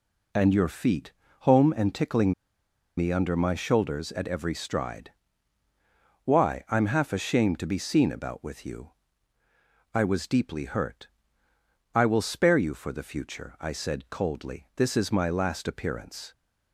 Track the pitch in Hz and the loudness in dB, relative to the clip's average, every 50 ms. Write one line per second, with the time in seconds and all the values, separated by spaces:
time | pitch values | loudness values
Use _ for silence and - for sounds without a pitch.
0 | _ _ _ _ _ _ _ 104 98 98 95 101 92 80 - - - 127 95 71 | _ _ _ _ _ _ _ 4 4 6 6 6 2 2 -2 -2 0 0 0 0
1 | - - _ _ _ _ _ _ - 139 131 131 139 156 156 131 104 98 - - | -4 -12 _ _ _ _ _ _ 4 6 6 8 6 4 4 2 0 -2 0 -2
2 | 156 _ - 117 107 98 90 _ _ _ _ _ _ _ _ _ _ _ _ 87 | -6 _ 2 4 4 4 2 _ _ _ _ _ _ _ _ _ _ _ _ -2
3 | 87 85 87 92 92 87 87 87 87 90 90 87 - - 127 113 98 76 73 73 | 0 0 0 0 0 0 0 0 0 0 -2 -4 0 2 2 2 2 0 -4 -6
4 | 78 - - - 92 - 90 85 - 85 80 - - - - 82 65 60 57 53 | -8 -8 -8 -8 -6 -6 -6 -4 -4 -6 -6 -6 -8 -6 -4 -4 -4 -6 -10 -14
5 | - - _ _ _ _ _ _ _ _ _ _ _ _ _ _ _ _ _ _ | -18 -20 _ _ _ _ _ _ _ _ _ _ _ _ _ _ _ _ _ _
6 | _ _ _ _ _ - 135 165 139 82 67 65 - - 110 110 110 104 127 160 | _ _ _ _ _ 2 4 4 4 2 -2 -8 -6 -2 0 0 0 2 0 -2
7 | 147 - 101 95 - - - 123 113 101 82 - - 80 95 87 - - - 160 | -2 -2 -4 -6 -4 0 2 2 4 2 2 -2 -4 -6 -6 -6 -6 0 2 2
8 | 131 82 60 57 - 65 62 - - 76 73 - - 65 58 58 69 78 _ _ | 2 2 0 -4 -8 -10 -10 -10 -12 -12 -12 -12 -12 -12 -12 -12 -14 -18 _ _
9 | _ _ _ _ _ _ _ _ _ _ _ _ _ _ _ _ _ _ - 113 | _ _ _ _ _ _ _ _ _ _ _ _ _ _ _ _ _ _ 0 0
10 | 110 92 98 90 - - - 123 - - 82 76 69 67 - 113 78 58 - _ | 2 2 0 -2 -2 0 0 0 0 0 -6 -8 -8 -6 -4 -4 -4 -4 -8 _
11 | - _ _ _ _ _ _ _ _ _ _ _ _ _ _ _ _ _ _ 117 | -20 _ _ _ _ _ _ _ _ _ _ _ _ _ _ _ _ _ _ 2
12 | 120 113 110 110 95 - - - 180 170 175 143 90 76 69 - - 73 67 76 | 2 4 2 0 0 -2 -2 2 4 4 4 4 2 -2 -4 -6 -8 -8 -8 -8
13 | - - - 73 65 - - - - - - _ - 80 73 - - - 73 69 | -10 -8 -8 -8 -8 -8 -12 -16 -16 -16 -14 _ -8 -8 -6 -6 -6 -6 -6 -6
14 | - _ - - 98 82 73 - - 67 64 - - _ _ - 131 131 - 120 | -8 _ -6 -4 -4 -4 -4 -6 -8 -12 -12 -12 -16 _ _ 0 0 2 2 0
15 | 101 - 107 95 87 85 85 92 95 90 82 - - - - - - 87 64 57 | 0 2 2 2 2 2 0 0 -2 -2 -4 -4 -6 -8 -8 -4 -6 -6 -6 -6
16 | 52 - - - - - _ _ _ _ _ _ _ _ | -12 -16 -18 -18 -18 -18 _ _ _ _ _ _ _ _